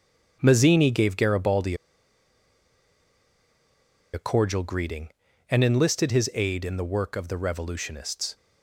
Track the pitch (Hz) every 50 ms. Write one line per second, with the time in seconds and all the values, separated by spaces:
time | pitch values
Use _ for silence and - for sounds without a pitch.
0 | _ _ _ _ _ _ _ _ - 131 131 113 127 160 170 165 151 135 120 117
1 | 110 104 95 - 113 107 104 98 92 104 98 101 92 95 87 - _ _ _ _
2 | _ _ _ _ _ _ _ _ _ _ _ _ _ _ _ _ _ _ _ _
3 | _ _ _ _ _ _ _ _ _ _ _ _ _ _ _ _ _ _ _ _
4 | _ _ - 87 _ - - 117 110 98 95 95 90 90 95 92 87 82 82 76
5 | 80 82 _ _ _ _ _ _ _ _ 123 120 127 120 120 123 160 165 - -
6 | 165 139 110 131 113 - - 117 101 95 92 92 90 90 92 92 90 87 95 104
7 | 98 - - 104 90 87 95 87 92 90 85 82 85 85 87 82 - - 78 71
8 | - - - _ - - - _ _ _ _ _